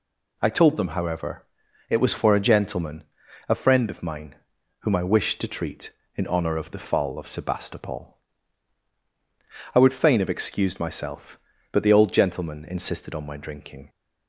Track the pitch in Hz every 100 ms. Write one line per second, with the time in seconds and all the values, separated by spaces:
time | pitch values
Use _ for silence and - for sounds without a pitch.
0 | _ _ _ _ 113 - 175 - 90 85
1 | 87 80 76 78 _ _ _ _ _ 113
2 | 127 - 110 104 101 107 101 92 80 78
3 | _ _ _ - - 117 - 131 113 -
4 | 85 76 76 - _ _ _ _ 110 95
5 | 90 107 - - - - 80 - - _
6 | _ - 95 87 85 80 78 82 - 78
7 | 71 71 73 - 71 - - - - 65
8 | - _ _ _ _ _ _ _ _ _
9 | _ _ _ _ _ - - 127 131 -
10 | 160 117 90 90 - - 98 - 82 -
11 | 73 71 - - _ _ _ 104 104 104
12 | 107 - 95 92 82 76 76 90 - 85
13 | - 78 73 73 78 73 - 69 71 _
14 | _ _